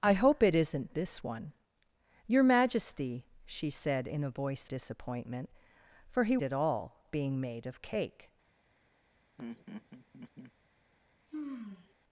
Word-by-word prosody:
"I 205 -1 +8
hope 265 +7 +6
it 195 -6 +7
isn't 155 -4 +1
this 165 +3 -2
one, 120 +4 -8 0.7
your 255 +4 +6
Majesty!" 230 - +4 0.2
she 155 - -4
said, 135 -2 -2
in 150 0 -4
a 140 - -3
voice 135 +1 -4
disappointment; 125 - -7 0.6
"for 250 - +2
he 250 +3 +3
at 135 - -2
all, 150 +3 -1
being 135 -3 -1
made 120 -1 -6
of 130 - -12
cake." - - -6
145 Hz, 110 wpm, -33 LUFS, 130-200 Hz, 0.7 s, I